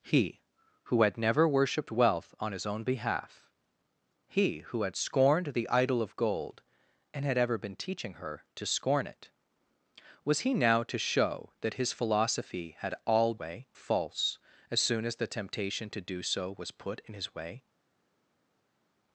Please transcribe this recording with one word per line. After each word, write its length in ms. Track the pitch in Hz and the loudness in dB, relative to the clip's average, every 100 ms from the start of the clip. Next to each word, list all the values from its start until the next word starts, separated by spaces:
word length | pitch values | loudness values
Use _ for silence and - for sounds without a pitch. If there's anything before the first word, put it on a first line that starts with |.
He, 380 | - 147 92 - _ _ _ _ | 4 2 2 -4 _ _ _ _
who 180 | - 117 | 0 4
had 120 | 107 | 4
never 320 | 98 110 120 165 | 4 2 4 4
worshipped 440 | 135 135 - - | 4 2 0 -2
wealth 420 | 113 120 85 - - | 4 4 4 -6 -6
on 140 | 107 | -6
his 120 | 95 | -4
own 180 | 104 107 | -4 -4
behalf; 680 | 113 127 117 90 - - _ _ _ _ _ _ _ _ _ | -2 -2 -2 -4 -6 -20 _ _ _ _ _ _ _ _ _
he, 320 | - 180 80 | 0 0 -2
who 220 | - 117 | -6 -2
had 140 | 98 | -2
scorned 580 | - - 139 135 160 160 | -2 -2 4 4 4 0
the 160 | 123 113 | -2 2
idol 320 | 123 127 123 | 2 4 2
of 140 | 107 | 0
gold, 480 | - 113 90 73 - _ _ _ _ _ | 0 0 0 -4 -12 _ _ _ _ _
and 100 | 135 | -4
had 140 | 143 127 | 0 2
ever 220 | 120 113 | 2 0
been 160 | 101 | -4
teaching 380 | 98 - 185 107 | -8 -8 -6 -8
her 300 | 87 85 76 _ | -8 -10 -10 _
to 100 | - | -8
scorn 400 | 101 - 131 143 | -4 -2 0 0
it; 240 | 90 - - _ _ _ _ _ _ - - - | -2 -10 -20 _ _ _ _ _ _ -20 -20 -8
was 140 | - 147 | -2 0
he 160 | 262 | 2
now 260 | 233 120 117 | 4 4 4
to 140 | 117 120 | 2 -4
show 540 | - 135 101 - - _ | 0 2 2 0 -12 _
that 140 | 110 | -6
his 180 | - 123 | -2 -4
philosophy 840 | - 113 107 113 - - 95 85 - | -2 0 2 2 0 -4 -8 -8 -6
had 160 | 98 - | -6 -4
all 300 | - 110 117 113 | 2 4 2 0
way 300 | 82 90 - | -8 -10 -14
false 680 | - - 104 78 - - - _ - _ | -20 0 0 0 -2 -2 -4 _ -20 _
as 100 | 117 | -2
soon 260 | - 113 117 | 0 0 -2
as 100 | - | -4
the 100 | 113 | -4
temptation 640 | 117 98 - 98 - 107 | -4 -6 -4 -4 -4 -8
to 100 | 104 | -8
do 220 | 87 90 | -6 -6
so 320 | 87 98 92 98 | -4 -4 -4 -6
was 140 | 87 | -10
put 300 | - 98 104 - | -8 -8 -8 -12
in 80 | |
his 200 | 104 - | -12 -10
way? 300 | 85 82 113 _ _ _ _ _ _ _ _ _ _ _ _ _ _ _ | -8 -10 -12 _ _ _ _ _ _ _ _ _ _ _ _ _ _ _